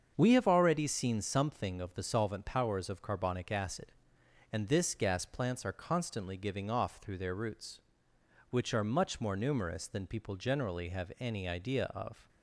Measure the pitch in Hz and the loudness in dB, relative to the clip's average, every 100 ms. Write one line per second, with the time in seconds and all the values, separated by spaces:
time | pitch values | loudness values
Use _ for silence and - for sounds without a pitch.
0 | _ - 170 247 202 180 175 151 147 - | _ 4 8 8 8 6 6 4 0 0
1 | 127 110 - 135 147 - 101 90 90 - | 0 0 2 2 2 -2 -6 -4 -6 -6
2 | - 117 104 98 - 131 120 95 87 95 | 0 2 2 -2 -2 0 0 0 -2 -8
3 | - 98 92 90 - 101 92 - - - | -4 0 0 -2 -2 -2 -2 -6 -12 -20
4 | _ _ _ - _ 110 101 156 175 - | _ _ _ -20 _ -4 2 2 2 0
5 | 101 90 - - 127 127 98 - - 175 | 0 0 -4 -4 -4 -2 -6 -8 -2 -2
6 | 170 113 92 95 101 98 98 120 98 - | -2 -6 -6 -4 -4 -4 -2 0 0 -4
7 | - 92 92 92 113 - - - _ _ | -10 -4 -4 -2 -6 -8 -14 -16 _ _
8 | _ _ _ - _ 123 - 117 104 143 | _ _ _ -20 _ -2 2 0 2 2
9 | 190 - 110 98 123 139 87 90 - 104 | 0 0 -2 0 0 0 -2 -4 -6 -6
10 | 92 110 - 95 120 143 113 87 87 95 | -4 -8 -6 -6 -2 0 0 -2 -4 -4
11 | 92 - 123 107 92 87 104 135 98 98 | -6 -6 -4 -2 -4 -4 -2 -2 -2 -4
12 | 101 - - _ | -8 -12 -20 _